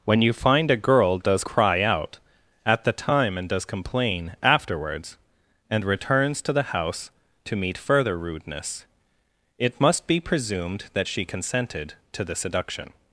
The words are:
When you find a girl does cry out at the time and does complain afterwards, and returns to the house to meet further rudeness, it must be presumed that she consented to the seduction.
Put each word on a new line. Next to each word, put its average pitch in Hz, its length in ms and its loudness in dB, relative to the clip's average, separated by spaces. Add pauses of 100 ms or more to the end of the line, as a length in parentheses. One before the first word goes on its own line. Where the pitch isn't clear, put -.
When 110 160 4
you 113 120 4
find 143 380 2
a 123 60 4
girl 104 420 4
does 95 240 2
cry 95 420 2
out 101 360 -2 (460)
at 113 200 2
the 117 80 2
time 123 460 0
and 90 100 -6
does 95 160 -2
complain 95 800 -4
afterwards, 80 720 0 (540)
and 107 140 0
returns 135 580 0
to 156 100 -2
the 139 120 0
house - 460 -4 (340)
to - 120 -6
meet 92 220 -2
further 127 400 0
rudeness, 78 680 -8 (720)
it 123 220 -2
must 147 260 4
be 170 140 2
presumed 101 760 -2
that 95 140 -2
she - 180 -4
consented 92 680 -6 (180)
to 107 120 -6
the 85 100 -6
seduction. - 600 -6 (180)